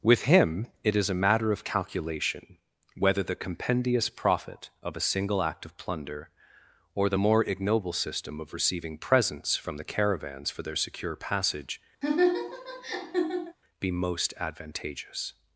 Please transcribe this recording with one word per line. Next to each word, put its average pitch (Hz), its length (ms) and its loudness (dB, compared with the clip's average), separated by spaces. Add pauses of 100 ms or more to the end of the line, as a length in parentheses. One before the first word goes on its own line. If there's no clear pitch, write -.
With 117 200 6
him 113 440 4 (160)
it 104 120 2
is 101 160 2
a 92 100 0
matter 110 300 4
of 101 120 -2
calculation 82 920 -4 (400)
whether 95 260 4
the 90 120 -2
compendious 123 720 0
profit - 600 0 (140)
of 82 140 -4
a - 80 -4
single 98 360 0
act 80 240 -2
of 80 120 -16
plunder, 76 520 -6 (640)
or 101 140 2
the 95 100 4
more 107 280 6
ignoble 98 500 0
system - 460 -6
of 78 120 -10
receiving 80 460 -4
presents - 580 0
from 78 220 -6
the 76 60 -8
caravans 78 680 -2
for - 140 -8
their 78 140 -6
secure - 380 -6
passage, - 640 -4 (2000)
be 92 120 -2
most 87 480 -2
advantageous. - 960 -8 (200)